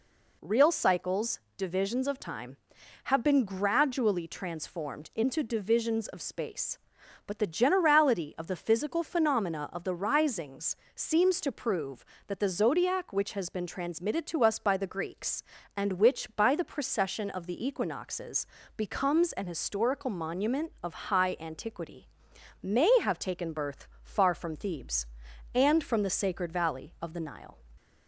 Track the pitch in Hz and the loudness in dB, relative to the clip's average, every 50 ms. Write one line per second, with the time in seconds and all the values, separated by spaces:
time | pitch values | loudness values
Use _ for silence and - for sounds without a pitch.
0 | _ _ _ _ _ _ _ _ - 170 208 247 285 330 330 - - 196 185 180 | _ _ _ _ _ _ _ _ -4 0 6 6 6 6 4 2 2 2 2 2
1 | - 180 185 196 233 226 - - _ _ _ - 190 175 160 190 196 196 226 254 | 0 -2 -2 0 -2 -4 -6 -8 _ _ _ -8 -6 -2 0 0 0 0 0 -2
2 | 254 277 277 269 - 175 165 110 - 123 143 _ _ _ _ - - - - - | -2 -2 -4 -6 -8 -8 -8 -8 -8 -10 -12 _ _ _ _ -20 -20 -20 -20 -16
3 | _ - 262 262 233 302 285 277 233 185 190 185 196 196 208 254 302 277 247 277 | _ 0 0 2 4 4 4 4 2 2 -2 -2 0 2 4 2 2 2 2 2
4 | 240 214 190 175 165 - - - 202 180 165 156 - - _ 175 151 143 113 104 | 2 2 2 0 -4 -6 -10 -8 -6 -6 -6 -6 -8 -8 _ -6 -6 -6 -6 -8
5 | 165 - _ - 226 269 - 320 277 214 240 220 190 196 226 233 220 233 226 226 | -12 -8 _ -2 0 0 0 -2 -2 -2 -2 -4 2 2 2 2 2 0 -2 -2
6 | 214 - - 175 - - - - 156 - - - - - - _ _ _ _ _ | -2 -4 -10 -10 -12 -10 -6 -6 -8 -8 -6 -8 -8 -8 -8 _ _ _ _ _
7 | - - - - _ - 214 _ 214 175 156 - 233 285 359 392 339 302 294 311 | -20 -20 -20 -18 _ -10 -4 _ -4 -4 2 2 4 4 4 4 4 6 6 6
8 | 311 285 233 180 156 143 - - 170 165 185 - - - 220 226 285 285 - 330 | 6 6 2 0 -2 -6 -8 -10 -6 -6 -6 -4 2 2 2 2 2 -2 -2 -2
9 | 330 - - 339 311 302 277 233 202 170 165 151 147 - - 175 175 190 180 170 | -4 0 0 0 2 2 2 2 0 0 -2 -4 -6 -6 -8 -6 -4 -4 -4 -2
10 | 190 214 254 302 320 294 220 185 151 139 135 131 - - - _ _ _ _ - | -2 0 2 2 2 2 0 -4 -8 -10 -10 -8 -8 -8 -8 _ _ _ _ -12
11 | - - 311 320 359 370 349 - - 285 - - - 233 196 170 143 135 135 - | -6 0 2 4 4 4 2 2 -2 -6 -6 -2 -2 -2 0 0 -2 -6 -8 -12
12 | - _ - - _ - 202 _ 208 190 180 175 208 233 302 359 349 359 370 370 | -16 _ -20 -20 _ -8 -2 _ 0 -2 2 4 4 4 4 4 2 2 0 -2
13 | 359 - - 196 202 - - 202 180 - - 180 180 170 - 190 175 175 170 - | -4 -2 -2 -2 -2 -2 -4 -6 -6 -4 -4 -6 -6 -4 -6 -6 -6 -6 -6 -4
14 | 175 202 226 320 302 - - 302 240 220 220 - _ 202 196 185 196 180 - 190 | -4 -2 -2 -2 -2 -2 2 4 4 4 4 2 _ 0 0 0 -2 -4 -2 -4
15 | 170 123 - _ - - - - _ _ - - - - _ 196 202 202 190 170 | -4 -4 -6 _ -8 -8 -8 -8 _ _ -20 -20 -20 -10 _ -2 -2 -2 2 6
16 | 202 247 254 - - - _ - 208 240 285 302 - - - - 254 - - - | 6 6 6 4 -10 -8 _ 2 4 4 4 2 -2 -4 -4 -6 -6 -4 -2 -2
17 | 196 190 - - 208 202 - 185 175 175 175 - 190 277 277 - 220 165 143 117 | -2 -2 -2 -4 -4 -4 -4 -6 -6 -6 -6 -4 -4 -6 -2 -2 -4 -4 -4 -6
18 | 110 - - - 110 120 135 - - - - - - - _ - 214 - - - | -8 -10 -10 -10 -10 -6 -6 -8 -8 -8 -16 -20 -20 -18 _ -6 -6 -6 -4 -2
19 | - 277 302 330 349 339 - - 202 175 170 - - - - 196 220 247 277 277 | 0 2 4 4 2 2 0 -6 -6 -6 -6 -6 -6 -6 0 2 2 2 2 0
20 | - 254 202 175 160 156 170 185 202 226 254 285 320 311 - - - 175 - - | -2 -4 -2 -2 -4 -4 -2 -2 0 0 0 0 -2 -4 -8 -8 -8 -8 -8 -8
21 | - - 208 185 185 185 180 - 160 160 160 - - 226 - - 170 - - - | -4 2 4 4 4 2 0 -4 -8 -10 -10 -8 -8 -10 -8 -8 -10 -10 -10 -20
22 | - - _ _ - _ - - - - - _ - 185 202 240 294 403 523 453 | -20 -20 _ _ -20 _ -20 -20 -20 -20 -18 _ -4 0 2 4 6 6 6 4
23 | 285 220 175 - - 190 180 - 175 165 156 156 147 143 143 - - - - - | 4 2 -2 0 -2 -6 -4 -2 -4 -4 -2 -4 -4 -4 -6 -10 -18 -20 -20 -20
24 | - - - - 196 180 170 - - 165 160 - - 202 170 135 - - - - | -20 -4 2 4 4 4 4 0 -4 -6 -6 -4 -4 -4 -4 -4 -6 -6 -6 -6
25 | - - - - - - - - - - - 247 269 285 311 330 - - 240 214 | -6 -8 -14 -16 -16 -18 -18 -18 -18 -2 2 4 4 6 4 2 2 2 0 2
26 | 202 190 - - - 190 175 - 180 165 165 180 175 160 131 131 - 165 - - | 2 0 -2 0 -2 -2 -2 -2 -6 -4 -2 0 0 0 -2 -4 -10 -14 -10 -10
27 | - 160 160 170 165 147 110 - - - - - - - - - _ _ _ _ | -10 -8 -6 -6 -6 -6 -8 -12 -16 -18 -20 -20 -20 -20 -20 -20 _ _ _ _
28 | _ | _